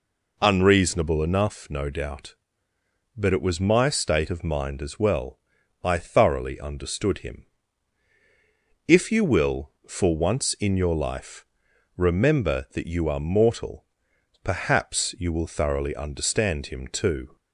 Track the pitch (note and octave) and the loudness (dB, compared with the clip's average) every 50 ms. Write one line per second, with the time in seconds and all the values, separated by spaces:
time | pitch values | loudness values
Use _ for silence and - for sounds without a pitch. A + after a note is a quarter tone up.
0 | _ _ _ _ _ _ _ _ - G#2 G2 F2+ F#2 G2 G2+ G2 F#2 E2+ - F2 | _ _ _ _ _ _ _ _ 4 4 6 6 6 8 8 6 4 2 0 -2
1 | D#2+ D#2 E2 D2+ D#2 E2 F#2 G2 G#2 G#2 - - - - D2 C#2+ C#2+ C#2+ C#2 - | 0 0 0 0 0 0 2 0 0 0 -4 -10 -14 -8 -6 -4 -4 -4 -4 -6
2 | C#2+ C#2+ C#2+ C#2+ - - _ _ _ _ _ _ _ _ _ _ _ _ _ _ | -6 -6 -8 -12 -14 -20 _ _ _ _ _ _ _ _ _ _ _ _ _ _
3 | _ _ _ G#2+ G#2 F#2+ F#2 D#2+ C2+ F#2 E2+ D#2+ F#2+ G2 A2 A#2+ B2+ D3+ - - | _ _ _ -2 0 0 0 2 0 -2 -2 0 2 2 4 4 2 2 0 -4
4 | - - E2 D#2 D#2 - F#2 E2+ - E2 D#2 C#2+ C#2 C#2 C#2 C#2 D2 C#2+ - - | -2 0 0 0 0 -2 -4 -4 -4 -4 -2 -2 -4 -4 -6 -8 -10 -10 -4 0
5 | G#2 G#2 F2+ C2+ B1 B1+ - _ _ _ _ _ _ _ _ _ - F2+ F2 E2+ | 0 0 0 0 -4 -8 -14 _ _ _ _ _ _ _ _ _ -2 -2 -2 -2
6 | - - - B2+ A2+ F2 C#2 C2 B1+ C2+ C2+ - - D2 C#2+ C#2 C2+ - - - | -4 2 4 4 6 6 4 0 -4 -8 -8 -8 -10 -10 -10 -10 -8 -10 -6 -2
7 | - G2+ E2 - - B1 - - - _ _ _ _ _ _ _ _ _ _ _ | -2 -2 -2 -2 -6 -14 -14 -14 -20 _ _ _ _ _ _ _ _ _ _ _
8 | _ _ _ _ _ _ _ _ _ _ _ _ _ _ _ _ _ - D#3+ F3+ | _ _ _ _ _ _ _ _ _ _ _ _ _ _ _ _ _ 4 4 4
9 | - - A3 A3 G#3+ D#3+ A2+ E2 C#2+ C#2 C2+ C2+ C#2+ - _ _ _ - - - | 4 2 0 0 2 4 4 4 2 2 -2 -4 -8 -14 _ _ _ -14 -4 0
10 | G2+ F2 E2 D2+ E2 F2 A2+ C#3 - - - _ G#2 G2+ F#2+ F#2 F2+ F2 E2 D#2 | 2 2 2 2 0 0 0 0 -2 -4 -4 _ -2 -2 0 0 0 0 0 0
11 | C#2+ B1+ C2 C2 - - - - _ _ _ _ _ _ _ _ _ _ _ - | -2 -4 -6 -8 -12 -14 -20 -20 _ _ _ _ _ _ _ _ _ _ _ 0
12 | F2+ F2 E2+ F2+ A#2 D3 D#3 C#3+ G#2 D#2 C#2 C2 C2 _ - D#2+ - E2 E2 E2+ | 0 0 2 2 2 2 2 2 0 0 -2 -2 -4 _ -8 -8 -8 -4 -4 -2
13 | D#2+ D2+ D2 C#2+ D2 D#2+ F#2 G#2 A2 A#2 A2+ - - - - - _ _ _ _ | -2 -2 -2 -2 -2 0 4 4 4 4 2 -2 -10 -10 -12 -14 _ _ _ _
14 | _ _ _ _ _ _ _ _ _ - F#2 - - - C#3+ G2+ - _ - - | _ _ _ _ _ _ _ _ _ -6 -6 -6 0 2 2 0 0 _ -6 -6
15 | - - - - F2 F2 D#2+ E2 E2 - - - D#2+ D2 C#2+ C#2 C#2+ C#2+ - - | -6 -6 -6 -4 -4 -2 -2 -2 -4 -4 -2 -2 -2 0 0 -2 -2 -4 -6 -6
16 | C#2+ D2 C#2 C2 - - - - A2 G2+ D#2+ C#2+ C2+ - C2+ B1+ C2 - - - | -8 -8 -8 -6 -6 -2 0 0 0 0 -2 -4 -6 -8 -10 -10 -10 -8 -6 -2
17 | - G2 D#2 C2 B1+ - _ _ _ _ | -2 -2 -2 -2 -6 -12 _ _ _ _